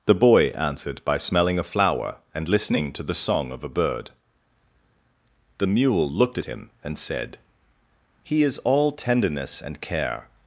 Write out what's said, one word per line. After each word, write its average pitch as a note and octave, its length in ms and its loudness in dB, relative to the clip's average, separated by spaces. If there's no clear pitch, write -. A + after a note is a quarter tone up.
The G2+ 80 6
Boy G2 320 6
answered D2 580 -6
by C#2+ 120 0
smelling F2+ 420 2
a E2+ 40 -4
flower C#2+ 520 -2
and D#2+ 160 -6
listening D#2 440 0
to - 100 -10
the D#2 100 -4
song D#2 380 -2
of B1+ 120 -10
a D2 60 -8
bird. C2+ 400 -2
The G2 80 2
Mule G2 440 2
looked A2 280 2
at E2+ 80 -4
him A1 260 -12
and D2+ 120 -6
said: B1 420 -4
"He D#3 220 0
is C#3 160 0
all C#3+ 320 2
tenderness G2+ 680 -2
and D2 200 -10
care. C2 500 -6